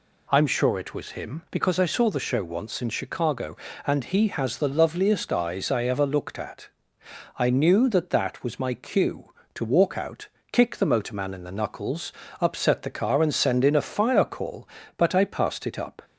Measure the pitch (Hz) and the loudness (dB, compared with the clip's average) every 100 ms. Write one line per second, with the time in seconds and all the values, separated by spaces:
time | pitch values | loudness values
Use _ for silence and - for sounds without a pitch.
0 | _ _ - 143 151 - 135 98 - 98 | _ _ 2 4 4 4 2 2 -4 -8
1 | - - 80 160 - 147 - 175 180 - | -8 -10 -8 -8 -6 -2 0 0 0 2
2 | 233 156 - 117 85 85 110 - 117 - | 0 0 -2 -2 -2 -6 -6 -6 -4 -4
3 | - - 165 123 78 - - - - 143 | -8 -2 -2 0 -6 -8 -14 -6 0 0
4 | - 196 214 - 131 - 143 143 160 165 | 0 0 0 0 -2 0 -2 4 2 4
5 | 196 208 - 104 85 95 - 123 123 127 | 2 2 0 -2 -2 -4 -2 0 0 2
6 | 143 143 135 - 78 - - _ _ _ | 2 0 -2 -10 -10 -12 -20 _ _ _
7 | - - - - 123 127 160 196 254 196 | -20 -20 -18 0 2 4 4 4 4 2
8 | - 123 95 - 123 - 127 123 - 196 | 2 0 0 -4 -8 -4 -4 -4 -2 0
9 | 147 85 - _ _ - 113 143 196 - | 0 -2 -14 _ _ -8 2 4 4 0
10 | 71 - - _ _ - 240 - 170 117 | -6 -10 -18 _ _ 2 2 2 2 2
11 | - 101 95 92 90 98 107 - 101 160 | 0 -6 -6 -6 -8 -4 -4 -4 -4 -4
12 | - - - - 170 - - 135 - - | -8 -14 -20 -2 -2 2 0 2 -2 -4
13 | 107 135 156 - 139 123 135 147 - - | 0 2 2 2 2 4 4 2 0 0
14 | 226 247 - - 82 92 - - - - | 2 2 2 -2 -6 -8 -14 -20 -20 0
15 | 170 185 196 - 101 - 120 - 73 - | 2 2 0 0 -2 0 -6 -6 -8 -10
16 | _ | _